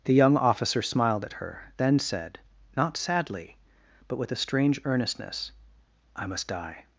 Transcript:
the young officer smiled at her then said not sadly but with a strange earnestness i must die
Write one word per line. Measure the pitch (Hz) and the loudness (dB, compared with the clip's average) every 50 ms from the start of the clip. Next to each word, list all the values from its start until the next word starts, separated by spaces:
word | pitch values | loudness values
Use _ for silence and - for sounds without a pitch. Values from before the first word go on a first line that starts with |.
| _ | _
the | - 131 | 6 6
young | 135 135 135 143 | 8 8 8 6
officer | 139 131 123 110 - 113 - - 123 | 6 4 4 2 2 0 -2 -2 -2
smiled | 110 - - 127 117 117 107 104 101 | -2 0 0 2 2 2 2 0 -4
at | - - | -8 -10
her | - 92 87 85 - - - - | -10 -10 -10 -10 -14 -18 -18 -4
then | - 131 131 143 139 | -2 2 4 4 4
said | - - - 87 82 85 - - - _ - - - _ - | 2 0 -6 -6 -6 -10 -14 -18 -20 _ -20 -20 -20 _ -2
not | 131 143 165 160 | -2 -2 -2 -2
sadly | - - - 175 175 165 - 98 87 82 - - _ _ _ _ _ _ _ _ _ - | -6 -4 -2 -2 -2 -2 -4 -8 -12 -12 -14 -20 _ _ _ _ _ _ _ _ _ -8
but | _ 127 | _ -6
with | 127 123 - | -4 -4 -4
a | 127 | -4
strange | - - - - 135 139 143 139 - - | -6 -4 -2 0 2 4 4 2 0 0
earnestness | 143 131 127 117 107 - - - - - - - - - - - - _ _ _ _ _ _ _ _ _ | 0 0 0 0 -2 -4 -8 -10 -10 -10 -12 -12 -12 -14 -20 -20 -20 _ _ _ _ _ _ _ _ _
i | - 101 | -8 -8
must | 95 95 87 - | -6 -6 -8 -6
die | - 98 90 85 82 80 - - _ _ | -6 -6 -6 -6 -10 -14 -16 -20 _ _